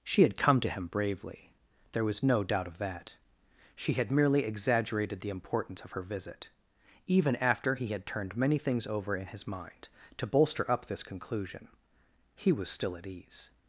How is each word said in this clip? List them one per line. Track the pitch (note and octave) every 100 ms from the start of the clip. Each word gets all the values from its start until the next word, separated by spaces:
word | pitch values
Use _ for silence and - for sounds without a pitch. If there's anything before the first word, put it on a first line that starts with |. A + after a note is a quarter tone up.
She | - -
had | C#3 -
come | - C3
to | G#2
him | G2 F2
bravely. | G#2 G2+ F#2+ F2+ - - _ _ _ _
There | A2+
was | A2 G2+
no | C3+ A#2
doubt | F#2+ G2+ F2+
of | E2
that. | G2 F2 - - _ _ _ _ -
She | - -
had | A2+ G#2+
merely | C#3 C#3+ C#3
exaggerated | A2+ G#2+ B2+ A#2 A2 G#2+ G#2 F#2+
the | G2+
importance | F#2+ - A2+ - F#2+
of | -
her | G2+
visit. | F2+ G2+ - - - _ _ _ _ - -
Even | F#3 D3 A#2+
after | B2+ - C3
he | C3 A#2
had | G#2 -
turned | A2 G2 G2+
many | C3+ D3+
things | - B2 A2
over | G#2+ G2 F#2+
in | F#2+
his | G#2 -
mind | F#2 E2+ - - _ - -
to | G#2
bolster | C3+ D3+ - G#2+
up | B2 -
this | G2+
conclusion, | - F#2+ - A2 F#2+ - - _ _ _ _ _ _
he | - G3
was | B2 F2+
still | - G2+ F2
at | F#2+
ease. | F2+ - - - _